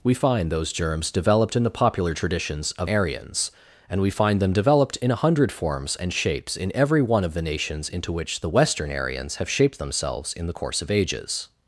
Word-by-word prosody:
We 125 0 +4
find 125 - +1
those 80 0 -2
germs 80 -1 -2
developed 110 +4 +3
in 120 - +3
the 115 - +2
popular 95 -10 +1
traditions 75 +1 -2
of 90 0 -5
Aryans, 100 -2 -1 0.4
and 95 - -2
we 100 0 +2
find 105 -1 +2
them 95 -1 +2
developed 140 +6 +4
in 125 +1 0
a 120 - -1
hundred 155 -3 +4
forms 70 -4 -3
and 90 0 -5
shapes - - -1
in 95 +3 -4
every 145 +3 +4
one 115 -6 +3
of 80 - -4
the 85 - -3
nations 75 -1 -3
into 85 -1 -6
which 85 -1 -4
the - - -4
Western 75 -2 +3
Aryans 65 0 -4
have - - -5
shaped 140 0 +3
themselves 70 -2 -3
in 85 - -8
the 85 - -5
course 80 - -3
of - - -7
ages. 100 -4 -1
90 Hz, 210 wpm, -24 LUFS, 80-115 Hz, 0.4 s, We